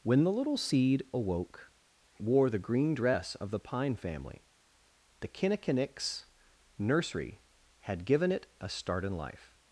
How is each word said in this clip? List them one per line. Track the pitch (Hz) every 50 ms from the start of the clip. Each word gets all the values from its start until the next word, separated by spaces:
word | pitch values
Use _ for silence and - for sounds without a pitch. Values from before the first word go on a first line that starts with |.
| _
When | 107 123 139 156
the | 180 202
little | 240 277 302 294
seed | - - - 151 131 127 131 135 135 - - -
awoke, | 123 110 95 90 87 90 - - - - - _ _ _ _ _ _ _ _ _ -
wore | 104 110 127 135 135 131
the | 110 98
green | 90 - 117 131 147 160 156
dress | 120 113 123 131 92 92 - -
of | - - 98
the | 110 101
pine | - - - 123 135 143 120
family. | - - 90 80 71 69 60 - - _ _ _ _ _ _ _ _ _ _ _ _ _ _ _ _
The | - -
kinnikinick's | - - - - 311 302 - - 139 127 135 - - - - - - - - _ _ _ _ _ _ _ _ _ _ -
nursery | 104 110 143 165 165 - - 85 65 60 - - _ _ _ _ _ _ _ _
had | - - 98 85 90
given | 98 139 147 180 180
it | 185 - - - _ _
a | - 101
start | - - - - 90 92 92
in | 98 95
life. | 82 73 62 - - - - _ _ _ _